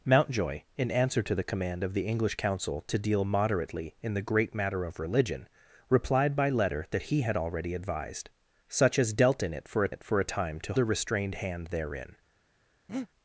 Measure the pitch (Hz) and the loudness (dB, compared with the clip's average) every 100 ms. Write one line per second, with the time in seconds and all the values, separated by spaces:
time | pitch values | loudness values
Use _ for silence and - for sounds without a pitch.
0 | - 131 151 120 80 73 _ - 120 120 | 6 6 6 0 -2 -4 _ -6 -2 0
1 | 131 127 107 95 - 98 90 90 92 95 | 2 0 0 -2 0 -2 -2 -2 -2 -2
2 | 92 113 107 - 104 95 - 73 - 110 | -2 0 0 0 -2 -2 -2 -6 -4 -4
3 | 107 104 98 101 107 95 - 85 82 _ | 0 0 2 2 2 0 -2 -6 -10 _
4 | 113 101 - 107 113 107 98 98 87 - | -4 -4 2 2 2 -2 -2 -2 -4 -6
5 | 80 117 123 67 - _ _ - _ 127 | 0 2 2 -2 -10 _ _ -20 _ 2
6 | - 131 143 143 139 127 95 73 87 101 | 4 2 2 2 0 2 2 0 -2 -4
7 | - 147 117 90 82 85 85 87 95 78 | 0 0 2 0 -2 -2 -4 -4 -4 -6
8 | 71 - - _ _ _ _ - 131 - | -6 -12 -16 _ _ _ _ 4 4 4
9 | 113 107 127 135 90 76 - 113 98 - | 0 4 4 4 -4 -6 -4 0 0 -2
10 | - 104 92 - 85 78 - 117 113 101 | -2 0 0 -2 -4 -4 -2 0 2 0
11 | - 104 98 92 98 87 85 85 76 69 | 0 -2 -2 -4 -6 -6 -6 -4 -4 -8
12 | - - _ _ _ _ _ _ - 240 | -12 -18 _ _ _ _ _ _ -10 -10
13 | 240 _ | -10 _